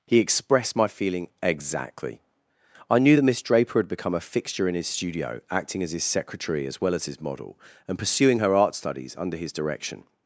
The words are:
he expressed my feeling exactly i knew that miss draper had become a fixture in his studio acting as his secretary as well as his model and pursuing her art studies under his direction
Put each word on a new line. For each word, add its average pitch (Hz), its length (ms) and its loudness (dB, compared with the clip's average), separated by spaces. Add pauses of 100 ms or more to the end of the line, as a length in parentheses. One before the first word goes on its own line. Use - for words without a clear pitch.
he 117 140 6
expressed - 560 0
my 110 120 4
feeling 90 420 -4 (120)
exactly 71 800 -4 (680)
i 117 100 4
knew 143 160 8
that 143 100 6
miss 123 180 2
draper 117 380 4
had 92 80 -2
become 90 260 -4
a 85 60 -2
fixture - 460 -4
in 90 80 0
his 85 120 -2
studio 76 540 -6 (100)
acting 92 320 -4
as 80 80 -4
his 82 140 -4
secretary 78 640 -4
as 65 140 -10
well 92 140 0
as 82 100 -4
his - 160 -10
model 65 380 -10 (280)
and 92 120 -6
pursuing 123 400 2
her 101 180 2
art 101 200 4
studies 65 420 -8
under 85 200 -6
his 80 160 -8
direction 76 540 -6 (180)